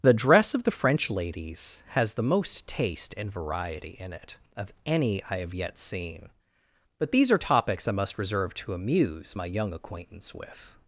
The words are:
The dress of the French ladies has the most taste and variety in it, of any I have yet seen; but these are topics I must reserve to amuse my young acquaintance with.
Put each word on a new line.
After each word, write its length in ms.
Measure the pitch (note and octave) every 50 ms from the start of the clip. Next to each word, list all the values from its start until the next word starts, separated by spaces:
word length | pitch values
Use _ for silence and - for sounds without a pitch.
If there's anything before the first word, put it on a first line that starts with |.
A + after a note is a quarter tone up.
| -
The 100 | C3 A#2+
dress 400 | A2 A#2 C3 D#3+ G#3 G#3+ - -
of 80 | B3 -
the 80 | -
French 400 | - - - C3 C#3+ D3+ - -
ladies 720 | G#2+ F#2+ F2 F2 E2 F#2 D#2+ D#2+ D#2+ - - - - - - -
has 260 | - C3+ A#2+ G#2+ -
the 80 | - A2
most 420 | B2+ E3+ G3+ F#3+ - - - -
taste 480 | - - - C3+ F#2+ E2 - - - -
and 140 | G2+ G#2+ G2+
variety 680 | G2 F2+ D#2+ D2+ D#2 F2 F2 F2 D#2+ D2+ D2+ D#2+ - -
in 140 | F2+ F#2 E2+
it, 260 | E2 - - - - _ _ _
of 160 | - G2+ - - _ _
any 380 | D3 D#3+ E3 D3 A#2 G2 G2 - -
I 80 | G2
have 160 | F#2 F2+ E2+ F2+
yet 240 | F2+ F2 E2+ -
seen; 520 | - - - - F#2 F2 E2+ - E2 E2+ F2 _ _ _ _ _ _ _ _ _ _ _ _ _
but 140 | _ D#3 C#3+
these 200 | - C4 C#4 A#3+
are 60 | B3
topics 500 | F3 - - C#3+ A#2+ - - G2 - -
I 40 | A#2+
must 260 | G#2 G2 G2 - -
reserve 380 | - G2+ F#2 G#2+ G2 F#2+ F2 -
to 180 | - - - F#2+
amuse 640 | F2 F#2 A2+ D#3 F#3+ C#3+ F2+ D#2 E2 - - -
my 100 | G2 F2
young 280 | F2+ F2+ G#2+ G#2+ G2 E2
acquaintance 600 | D#2+ - - - F2 F2 _ - - - - -
with. 440 | - - - - - - - - - _